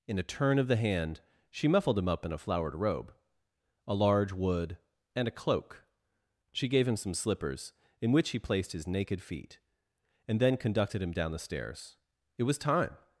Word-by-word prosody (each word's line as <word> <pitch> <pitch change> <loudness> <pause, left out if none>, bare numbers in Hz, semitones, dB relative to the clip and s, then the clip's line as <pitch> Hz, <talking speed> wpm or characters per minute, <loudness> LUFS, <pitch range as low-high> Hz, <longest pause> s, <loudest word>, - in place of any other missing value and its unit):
In 100 -4 -2
a - - -1
turn 140 - +2
of 135 - +2
the 125 - +5
hand 90 -8 0 0.3
she - - 0
muffled 155 - +5
him 95 -2 +1
up 85 +1 -1
in 80 - -4
a 80 - -4
flowered 80 -1 -2
robe, - - -2 0.7
a - - -1
large 100 0 +4
wood, 90 -2 -1 0.4
and - - +1
a - - -1
cloak. - - -2 0.7
She 135 - 0
gave 130 -1 +4
him 120 - +2
some 100 -3 -4
slippers, 70 -5 -3 0.3
in 115 - +1
which 155 +4 +5
he 125 - -2
placed 95 -2 -1
his 85 -2 -8
naked 95 0 -2
feet, - - -11 0.7
and 110 - +1
then 130 +1 +5
conducted 110 -4 0
him 90 -2 -3
down 85 -2 -2
the 80 - -6
stairs. - - -8 0.4
It 120 - 0
was 145 +4 +2
time. - - +1
100 Hz, 190 wpm, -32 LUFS, 90-125 Hz, 0.7 s, the